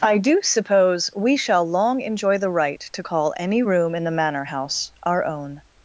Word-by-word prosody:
I 210 -1 +5
do 295 - +3
suppose 195 - +2
we 240 +8 +2
shall 175 -9 +2
long 205 +10 0
enjoy 205 -5 -1
the 195 -1 -1
right 150 -5 -1
to 185 - -8
call 155 -3 -2
any 200 +7 0
room 175 -7 +1
in 170 - -4
the 165 - -2
Manor 155 -4 -1
House 140 -1 -4
our 175 +1 0
own.' 145 -2 -8
180 Hz, 195 wpm, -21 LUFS, 160-205 Hz, -, I